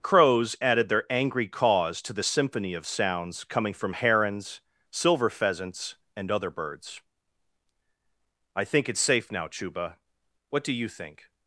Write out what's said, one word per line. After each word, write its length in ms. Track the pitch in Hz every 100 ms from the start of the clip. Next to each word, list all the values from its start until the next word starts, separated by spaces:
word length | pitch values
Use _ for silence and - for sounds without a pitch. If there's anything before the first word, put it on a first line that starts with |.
Crows 540 | - 190 143 120 117 -
added 300 | 131 117 101
their 160 | 107 -
angry 360 | 127 135 127 104
caws 540 | - 120 98 82 82
to 120 | -
the 100 | 104
symphony 520 | - - 139 120 98
of 120 | 87 -
sounds 580 | - 98 90 87 85
coming 300 | - 120 107
from 200 | 98 101
herons, 680 | 92 120 110 104 101 98 - _ _ _
silver 360 | - 170 160 113
pheasants, 680 | - 101 87 92 - - - _ -
and 140 | 92
other 200 | 104 92
birds. 500 | 78 78 71 - - _ _ _ _ _ _ _ _ _ _ _ _ _ _ _
"I 100 | 98
think 240 | 101 151 135
it's 120 | 110
safe 320 | - 123 -
now, 160 | 98 80
Chuba. 480 | - 95 87 85 - _ _ _ _ _
What 120 | 143
do 100 | 147
you 160 | 120 113
think?" 440 | - 78 76 _ _